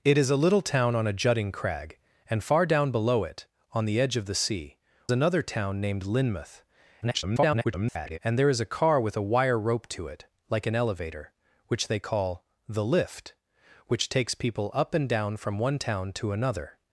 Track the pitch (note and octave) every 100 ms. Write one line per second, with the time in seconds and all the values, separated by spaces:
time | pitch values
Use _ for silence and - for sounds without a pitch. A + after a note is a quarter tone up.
0 | C#3+ C#3+ C3 C#3 E3 G3+ - C3+ A#2+ A#2+
1 | A2 G2 B2 A2+ G2+ - G2+ D2+ D#2 -
2 | _ _ _ A2 - D#3 F3 D#3 C#3+ A#2
3 | A2+ B2 E2+ - - _ _ A#2 G#2+ G#2+
4 | C3+ B2 G2 F#2+ - G2 D2 _ _ _
5 | - B2 D#3+ F3+ - A2+ G2 G2 G2+ G2
6 | G2 A#2+ C3+ F2+ D2 - _ _ _ _
7 | A#2 - F2+ A#2+ D#3 A#2 A#2 F#2 A2 -
8 | D2+ D#2+ A2+ A#2+ C#3+ A#2 A2 - D#3+ D3
9 | G#2+ G#2+ G2+ A#2+ C3 A#2 G#2+ A#2 - -
10 | D#2 D2+ - _ _ A2 A2+ A2+ A#2+ F2+
11 | E2 D#2 D2+ _ _ _ _ A#2+ - G#2+
12 | - G#2+ F#2 F2 _ _ - A2 G#2 F3
13 | F2 - - _ _ _ _ - _ A#2
14 | - C3+ A#2 - B2 A2 G2+ C3 D#3 E3
15 | C3+ A2+ G#2 G#2+ A2+ G2+ B2 C#3+ - G2+
16 | F#2+ - A2 G2+ C3 F#2 C#2+ _ _